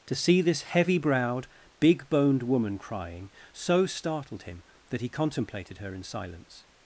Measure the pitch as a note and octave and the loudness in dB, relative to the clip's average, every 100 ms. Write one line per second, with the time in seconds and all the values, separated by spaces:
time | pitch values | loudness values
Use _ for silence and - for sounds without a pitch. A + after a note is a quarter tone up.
0 | - C3+ - F3+ E3+ D3 - F3 E3+ F3+ | -6 -2 4 4 4 0 0 2 2 2
1 | D3 C3 A#2+ B2+ - - - _ D3+ F3+ | 2 2 0 -4 -8 -20 -20 _ 4 4
2 | - D3+ C#3+ C3+ A#2+ B2+ A2 G2+ - G#2 | 2 4 4 4 2 2 0 -4 -8 -8
3 | F2 E2+ F#2+ - - - - F3+ F#3 - | -8 -10 -14 -20 -20 -8 0 2 2 -2
4 | E3 D#3 C3+ G#2+ - F2 - - - A#2+ | -6 -6 -8 -12 -12 -16 -18 -20 -8 -6
5 | A#2+ - D#3 C#3 G#2+ G2+ F#2 F#2 G2 F#2+ | -6 -2 -2 -2 -4 -6 -12 -12 -10 -10
6 | F2+ A2+ F#2 F2 - - - _ | -10 -10 -10 -12 -18 -20 -20 _